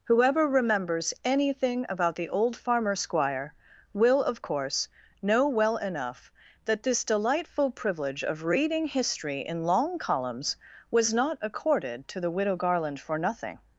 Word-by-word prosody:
Whoever 260 +7 +5
remembers 205 - +1
anything 260 -1 +1
about 175 -4 0
the 170 -1 -4
old 230 +4 +1
farmer 235 -5 +1
squire 140 -5 -1 0.4
will, 245 +6 +5
of 235 - -3
course, 140 -1 -1 0.3
know 220 +7 +4
well 220 -4 +2
enough 150 - -6 0.3
that 220 -1 0
this 255 -2 +2
delightful 275 +6 +1
privilege 150 - -3
of 160 +1 -4
reading 315 - +2
history 165 - -1
in 165 0 -5
long 255 - +2
columns 125 - -2 0.3
was 230 -1 +4
not 260 +7 +1
accorded 215 - -2
to 185 - -8
the 175 - 0
Widow 195 +2 0
Garland 175 -6 -1
for 155 +2 -4
nothing. 185 +8 -4
215 Hz, 145 wpm, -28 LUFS, 165-250 Hz, 0.4 s, Whoever